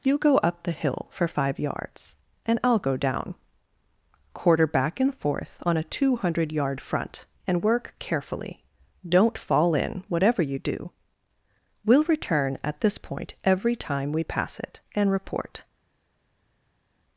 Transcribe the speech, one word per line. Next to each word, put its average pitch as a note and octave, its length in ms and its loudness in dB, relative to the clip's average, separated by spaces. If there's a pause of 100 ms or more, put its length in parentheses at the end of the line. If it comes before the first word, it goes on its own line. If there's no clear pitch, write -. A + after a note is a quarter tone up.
You C#4 140 2
go C#4+ 200 4
up - 260 0
the E3 80 -4
hill - 400 -4
for - 160 -2
five C#3 320 -2
yards - 560 -8 (300)
and A3+ 180 0
I'll B3 160 4
go C3+ 180 0
down. C#3 380 -4 (960)
Quarter D#3+ 340 4
back D3 320 -2
and C4+ 140 2
forth - 520 -6
on E3+ 100 2
a D#3+ 80 0
two C4+ 340 0
hundred E3 340 0
yard C#3 280 -2
front - 460 -6 (200)
and F3+ 180 0
work A#3 360 0
carefully. - 640 -6 (440)
Don't F#3+ 300 4
fall D#3+ 360 2
in, A#2+ 340 -2
whatever F#3 340 2
you C#3 180 -2
do. - 320 -6 (920)
We'll C4+ 200 6
return D3+ 600 0
at - 180 -4
this G#3 160 2
point - 360 -10 (100)
every G#3 320 2
time C#3 360 -4
we D#3+ 120 -2
pass - 360 -6
it - 220 -12 (120)
and G3+ 180 2
report." - 520 -6 (1500)